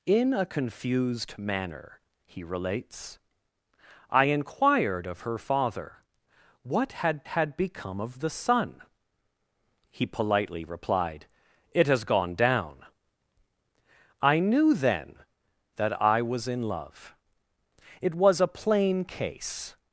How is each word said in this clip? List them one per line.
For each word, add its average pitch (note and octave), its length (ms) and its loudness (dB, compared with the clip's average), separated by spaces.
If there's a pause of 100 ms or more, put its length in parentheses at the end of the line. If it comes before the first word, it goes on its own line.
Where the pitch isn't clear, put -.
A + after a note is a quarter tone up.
"In A#3+ 280 4
a G3 120 0
confused B2+ 920 -2
manner," F#2+ 640 -6 (240)
he - 180 -12
relates, F#2 760 -6 (880)
"I C3 160 4
inquired D3 800 0
of F2+ 160 -8
her A#2 160 -4
father B2 680 -2 (600)
what F#3+ 300 -2
had D#3 320 0
had D#3 300 -2
become G#2 440 -6
of B2 200 -6
the D#3 100 -2
sun. A3 520 -2 (1120)
He - 140 -2
politely G#2 580 -2
replied, E2+ 640 -4 (440)
'It E3 160 4
has B2+ 160 2
gone F2+ 320 2
down!' G2 500 0 (1400)
I D3 180 4
knew C4+ 340 4
then A#2 440 0 (580)
that G#2+ 260 -2
I G#2+ 200 4
was A#2+ 260 -4
in B2 160 -4
love. D#2+ 520 -8 (840)
It D3+ 140 -2
was F#3 260 6
a F3+ 60 4
plain F#3+ 580 0
case." - 680 -8 (160)